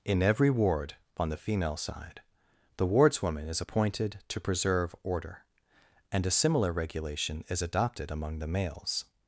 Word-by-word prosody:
In 95 Hz, -2 st, +2 dB
every 110 Hz, +8 st, +6 dB
ward 95 Hz, -, +1 dB, 0.2 s
on 90 Hz, -3 st, -1 dB
the 75 Hz, -, -4 dB
female 85 Hz, -8 st, -2 dB
side, -, -, -8 dB, 0.6 s
the 95 Hz, -, +2 dB
wardswoman 90 Hz, -, +4 dB
is 80 Hz, +1 st, -2 dB
appointed 105 Hz, -1 st, -1 dB
to -, -, -3 dB
preserve 90 Hz, -2 st, 0 dB
order, 90 Hz, -3 st, -5 dB, 0.7 s
and 95 Hz, -2 st, +1 dB
a 95 Hz, -, 0 dB
similar 145 Hz, -, +5 dB
regulation 80 Hz, -1 st, -4 dB
is 90 Hz, 0 st, -1 dB
adopted 115 Hz, +8 st, -1 dB
among 75 Hz, +1 st, -6 dB
the 75 Hz, -, -6 dB
males. 90 Hz, -1 st, -2 dB
90 Hz, 150 wpm, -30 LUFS, 80-105 Hz, 0.7 s, every